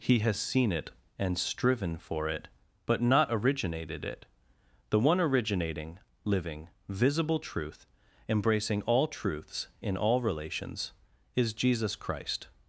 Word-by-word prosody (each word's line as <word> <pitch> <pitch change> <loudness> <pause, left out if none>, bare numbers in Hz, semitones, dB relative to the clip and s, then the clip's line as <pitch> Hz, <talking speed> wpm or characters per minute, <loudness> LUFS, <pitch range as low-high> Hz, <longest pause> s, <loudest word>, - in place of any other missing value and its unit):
He 125 -2 +5
has 105 -1 +1
seen 125 -1 +2
it 80 -3 -3 0.3
and 95 -2 0
striven 95 -3 +1
for 80 -1 -4
it, 80 -1 -4 0.4
but - - +2
not 125 +3 +6
originated 95 - -1
it. - - -7 0.6
The 105 - +4
one 155 +11 +5
originating, 90 - 0 0.3
living, 85 -5 -2 0.2
visible 145 +11 +2
truth, 80 - -7 0.4
embracing 110 -1 +2
all 130 +6 +4
truths 80 - -4
in 95 -1 -2
all 115 +5 +3
relations, 80 -9 -3 0.4
is 120 -3 +3
Jesus 115 -2 +1
Christ. - - -4
105 Hz, 130 wpm, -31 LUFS, 85-125 Hz, 0.6 s, not